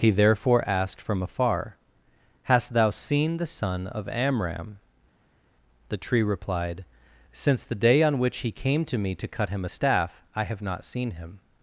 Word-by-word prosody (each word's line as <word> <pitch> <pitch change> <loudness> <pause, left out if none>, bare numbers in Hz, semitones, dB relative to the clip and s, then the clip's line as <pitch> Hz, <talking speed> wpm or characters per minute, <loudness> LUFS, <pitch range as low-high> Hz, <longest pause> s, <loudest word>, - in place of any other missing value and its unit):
He 115 - +7
therefore 110 +4 +4
asked 95 -1 -1
from 100 -4 -3
afar, 115 +5 -1 0.7
"Hast 125 -1 +3
thou 115 -2 +5
seen 150 +9 +2
the 170 0 -3
son 95 - -2
of 105 +1 -8
Amram?" 110 -5 -2 1.1
The - - -3
tree 120 -3 +1
replied, 90 -3 -3 0.5
"Since 140 -4 +2
the - - -5
day 120 +8 +6
on 150 -5 +3
which 125 0 0
he 115 -3 -4
came 145 +5 0
to 140 -5 -3
me 95 -3 -2
to - - -7
cut - - -3
him 95 -1 -5
a - - -4
staff, - - 0
I 110 - 0
have 110 -1 -7
not 95 -3 -6
seen 125 -2 -3
him." 85 +3 -14
110 Hz, 175 wpm, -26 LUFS, 95-125 Hz, 1.1 s, He